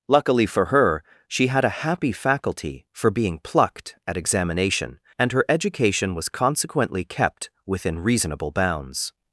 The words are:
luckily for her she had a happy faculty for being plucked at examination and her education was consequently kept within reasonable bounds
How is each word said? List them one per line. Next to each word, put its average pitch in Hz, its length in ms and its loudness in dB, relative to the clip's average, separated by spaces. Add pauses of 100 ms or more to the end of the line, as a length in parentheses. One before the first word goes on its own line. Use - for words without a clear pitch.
luckily 127 380 4
for 98 200 0
her 101 380 2 (240)
she 127 220 0
had 131 160 2
a 107 200 -2
happy 160 280 -2
faculty 101 760 -4
for - 200 0
being 95 280 -2
plucked - 560 0 (120)
at 85 100 -4
examination 90 840 -2 (200)
and 123 140 2
her 131 160 2
education 107 680 0
was 82 140 -6
consequently 127 760 -2
kept - 460 -2 (160)
within 90 320 -2
reasonable 85 520 -2
bounds 76 640 -4 (200)